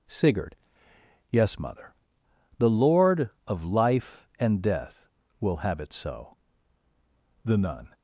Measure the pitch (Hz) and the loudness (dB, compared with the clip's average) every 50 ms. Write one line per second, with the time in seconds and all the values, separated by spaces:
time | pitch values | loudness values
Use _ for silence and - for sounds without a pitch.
0 | _ _ - - - 156 113 92 - - - _ _ _ _ _ _ _ _ _ | _ _ -4 2 2 2 2 2 -6 -10 -16 _ _ _ _ _ _ _ _ _
1 | _ _ _ _ _ _ - 117 110 101 - - 73 62 - - - - _ _ | _ _ _ _ _ _ 2 2 2 2 0 -6 -10 -10 -10 -14 -20 -20 _ _
2 | _ _ _ _ _ _ _ _ _ _ _ - 117 117 110 107 127 147 165 180 | _ _ _ _ _ _ _ _ _ _ _ 2 2 2 4 4 4 4 4 4
3 | 185 185 185 165 135 101 _ _ _ - 107 85 80 85 98 110 113 120 131 127 | 4 4 2 0 -4 -6 _ _ _ -8 -6 -6 -4 -2 0 2 2 2 2 0
4 | - - - - _ _ _ _ 123 113 107 95 90 107 95 69 62 - - _ | -2 -6 -20 -20 _ _ _ _ 0 0 0 0 0 -2 -2 -2 -6 -12 -20 _
5 | _ _ _ _ _ _ _ _ 104 98 87 78 - 101 87 76 76 - - - | _ _ _ _ _ _ _ _ -4 -4 -4 -2 -4 -4 -4 -6 -8 -12 -12 -10
6 | - - 64 57 - - - _ _ _ _ _ _ _ _ _ _ _ _ _ | -10 -10 -10 -12 -16 -20 -20 _ _ _ _ _ _ _ _ _ _ _ _ _
7 | _ _ _ _ _ _ _ _ _ 113 110 104 95 87 73 60 58 - _ _ | _ _ _ _ _ _ _ _ _ 0 2 2 0 -2 -4 -8 -14 -20 _ _